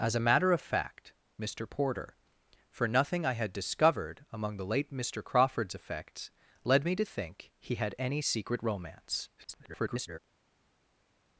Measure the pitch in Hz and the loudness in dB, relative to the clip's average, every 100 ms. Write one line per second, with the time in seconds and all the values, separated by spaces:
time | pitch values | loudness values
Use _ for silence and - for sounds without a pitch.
0 | 110 113 117 135 185 175 - 95 - - | 2 2 4 6 6 2 2 -2 -2 -10
1 | - _ _ - 107 - 113 - 139 117 | -20 _ _ -8 -8 -6 -8 -2 -2 -2
2 | - _ _ _ _ - _ - 113 123 | -8 _ _ _ _ -20 _ -2 4 4
3 | 143 175 151 113 107 98 - - 156 131 | 4 0 0 0 -2 -4 -6 4 4 4
4 | 80 82 - 110 107 104 95 120 143 135 | -6 -10 -12 -6 -4 -4 -2 -2 -2 -6
5 | 120 - - 123 131 - 104 - - 78 | -6 -6 2 4 4 2 -4 -6 -8 -8
6 | - - - _ _ _ 120 139 156 185 | -8 -14 -14 _ _ _ 2 4 4 -2
7 | 214 - 82 - - _ - 110 107 - | -2 -4 -8 -10 -20 _ -6 -2 -2 -2
8 | 127 147 - 117 - 120 113 101 82 - | -2 -2 -2 -4 -2 -2 0 -2 -6 -14
9 | - - - _ - - - - 110 113 | -8 -8 -8 _ -18 -18 -16 -6 -4 -2
10 | - - _ _ _ _ _ _ _ _ | -6 -12 _ _ _ _ _ _ _ _
11 | _ _ _ | _ _ _